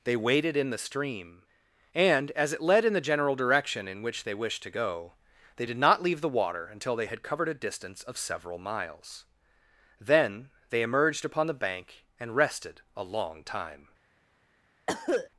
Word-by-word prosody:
They 120 - +1
waded 140 +7 +3
in 135 -2 +1
the 110 - -4
stream, 95 -13 -6 0.5
and, 155 -5 +5
as 150 0 +1
it - - -5
led 195 +8 +6
in 225 - +4
the 185 - +2
general 145 -2 +2
direction 130 -5 +2
in 95 +2 -10
which 120 +1 -5
they - - -4
wished 110 +1 -4
to - - -11
go, 85 0 -4 0.4
they 120 - -3
did 120 0 -5
not 145 +5 +7
leave 175 -3 0
the 165 - +1
water 90 - -1
until 105 +4 -4
they - - -2
had - - -9
covered 160 +3 -2
a 160 - -1
distance 95 -8 -8
of - - -11
several 85 0 -6
miles. 100 +3 -8 0.7
Then 120 +8 +3 0.2
they 115 - +2
emerged 145 +6 +2
upon 155 +1 0
the 165 - -1
bank 90 -7 -6
and 120 0 -9
rested 400 - +1
a - - -6
long - - -6
time. - - -9
135 Hz, 175 wpm, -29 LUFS, 105-155 Hz, 0.7 s, not